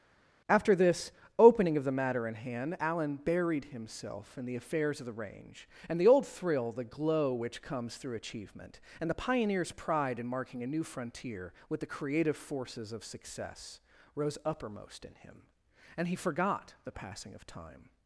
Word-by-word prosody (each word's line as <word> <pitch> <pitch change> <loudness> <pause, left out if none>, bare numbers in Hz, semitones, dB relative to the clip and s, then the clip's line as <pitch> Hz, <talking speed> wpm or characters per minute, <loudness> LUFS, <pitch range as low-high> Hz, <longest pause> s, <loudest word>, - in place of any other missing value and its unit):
After 210 -1 +7
this 175 -2 +3 0.3
opening 210 -9 +10
of 140 - -3
the 140 - +1
matter 130 -3 -1
in 110 - -6
hand 125 +9 -6
Alan 155 -2 -1
buried 165 -1 0
himself 110 -5 -12
in 130 - -8
the 125 0 -6
affairs 145 +4 -2
of 130 - -11
the 120 - -8
range, 110 -3 -13 0.2
and 165 +2 -2
the - - +8
old 270 +2 +9
thrill, 140 -10 -2
the 125 +2 -6
glow 150 +3 0
which 120 -1 -5
comes 120 -3 -7
through 130 -6 -8
achievement, 105 - -12 0.2
and 160 - -3
the 165 - -3
pioneer's 210 -9 +1
pride 145 -7 -1
in 120 - -6
marking 125 0 -6
a 130 - -5
new 160 +1 -1
frontier 120 - -10
with 155 -1 -4
the 150 - -6
creative 150 +1 -1
forces 130 -7 -8
of 110 -5 -10
success - - -11 0.4
rose 150 0 -2
uppermost 110 -10 -8
in - - -17
him, - - -23 0.5
and 165 +2 -2
he 180 - -2
forgot 180 +2 -1
the - - -11
passing - - -13
of - - -21
time. - - -17
145 Hz, 175 wpm, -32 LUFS, 120-165 Hz, 0.5 s, opening